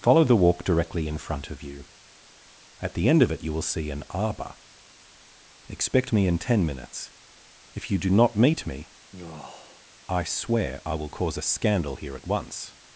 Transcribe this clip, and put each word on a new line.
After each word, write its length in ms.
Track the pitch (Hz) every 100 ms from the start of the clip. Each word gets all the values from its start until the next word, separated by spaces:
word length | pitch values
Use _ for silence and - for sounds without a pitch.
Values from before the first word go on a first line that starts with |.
Follow 220 | - 151
the 120 | 135
walk 280 | 113 87 87
directly 440 | - 82 82 87 78
in 120 | 76
front 320 | - 71 -
of 100 | 73
you. 240 | 71 71 71 - - - - - - - - -
At 140 | 90
the 120 | - 101
end 140 | 160
of 100 | 101
it 120 | 78
you 100 | 78
will 180 | 78 -
see 200 | 82 76
an 120 | 71 -
arbor. 460 | - 107 - - - - - - - - - - - - - -
Expect 460 | 82 - 131 -
me 120 | 107
in 140 | 95 85
ten 260 | - 117
minutes. 460 | 82 67 57 - - - - - - - -
If 160 | - -
you 80 | 95
do 100 | 90
not 280 | 98 117 101
meet 280 | 131 160
me, 260 | 78 69 - - - 92 85 78 - - - - - - -
I 160 | 92
swear 600 | 87 - - 117 76 65
I 100 | -
will 140 | 78 76
cause 300 | - 85 78
a 100 | -
scandal 480 | - 107 101 73 69
here 180 | 73
at 120 | 67 85
once!" 480 | 101 - - - - -